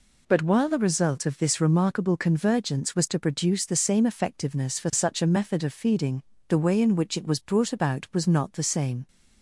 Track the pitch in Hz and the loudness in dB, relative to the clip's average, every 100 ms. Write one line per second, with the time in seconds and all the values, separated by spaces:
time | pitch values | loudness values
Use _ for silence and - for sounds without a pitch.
0 | _ _ _ 175 160 214 294 302 202 160 | _ _ _ 2 4 2 2 0 0 2
1 | 170 135 156 139 151 - 160 165 190 196 | 0 0 -4 -2 -2 2 2 4 2 0
2 | 185 175 175 160 208 240 - 139 - - | -2 0 0 2 2 0 -2 -4 -2 -4
3 | - 170 160 143 175 190 - 170 - 202 | -2 -2 -2 0 -2 -2 -2 -2 0 2
4 | 233 - 180 - 147 139 131 - 170 - | 2 0 -6 -4 -4 -2 -4 -4 -4 -2
5 | 170 - 165 185 202 175 151 - 233 214 | -2 0 2 2 0 -4 -4 -4 -2 0
6 | 139 131 - - _ 165 165 202 226 175 | -2 -4 -10 -20 _ 0 2 2 2 2
7 | 160 175 156 147 - 202 233 220 151 131 | -2 -4 -4 -4 0 0 0 -2 -2 -2
8 | - 180 165 156 - - 156 165 135 123 | -4 -2 2 2 0 -6 -4 -2 -2 -4
9 | 131 _ _ _ | -10 _ _ _